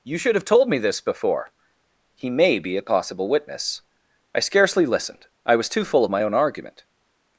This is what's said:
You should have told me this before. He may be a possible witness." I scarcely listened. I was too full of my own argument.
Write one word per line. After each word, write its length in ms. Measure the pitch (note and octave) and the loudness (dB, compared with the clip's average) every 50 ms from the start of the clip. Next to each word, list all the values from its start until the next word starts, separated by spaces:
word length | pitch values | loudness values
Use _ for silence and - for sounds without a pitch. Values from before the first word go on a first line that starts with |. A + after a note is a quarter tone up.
| _ | _
You 140 | B2 D3+ | -6 -8
should 180 | E3+ - B3 A3 | -2 0 0 0
have 100 | F#3+ - | 0 2
told 220 | - G#3+ A#3+ C4+ | 4 4 4 6
me 120 | B3 E3+ B2+ | 4 0 0
this 200 | G#2 G2+ F#2+ - | 0 -2 -2 -2
before. 520 | _ A2 F#2+ - - G2+ E2 B1+ - - _ _ _ _ _ _ _ _ _ _ _ _ _ | _ -6 -4 -2 0 0 0 0 -4 -10 _ _ _ _ _ _ _ _ _ _ _ _ _
He 140 | _ - B2+ | _ -8 -4
may 300 | B2 C#3 F3 F#3 C3 F#2+ | 2 2 2 2 2 0
be 160 | D#2 F2+ F2+ | -4 -4 -6
a 60 | G2 | -6
possible 480 | - - G#2+ F#2 F2+ - F#2 F2+ F#2+ G2+ | -2 0 0 0 0 -2 -8 -8 -2 0
witness." 520 | C3+ D3 - C#3 C2+ C2 - - - - _ _ _ _ _ _ _ _ _ _ - | 0 -2 -2 -6 -12 -8 -8 -8 -8 -10 _ _ _ _ _ _ _ _ _ _ -4
I 60 | - | -4
scarcely 480 | - - - G3 G3 F3+ - G3 E3+ | -4 0 2 2 2 2 2 0 0
listened. 400 | B2+ G#2+ F2 - - - _ - _ _ _ _ | 2 0 -2 -4 -6 -14 _ -20 _ _ _ _
I 100 | - A#2+ | 2 2
was 140 | A2+ A2+ - | 2 2 -2
too 160 | - A3 G3+ | -4 -4 -4
full 180 | - - C#3 A2+ | 2 2 2 2
of 80 | F#2+ | 2
my 140 | G2 G2+ | 0 -2
own 140 | G#2+ G#2+ G2+ | 0 0 0
argument. 480 | B2 D3 D3 - F2+ B1+ G1+ _ - _ _ _ _ _ _ _ _ _ _ _ | 0 0 0 -4 -8 -16 -16 _ -20 _ _ _ _ _ _ _ _ _ _ _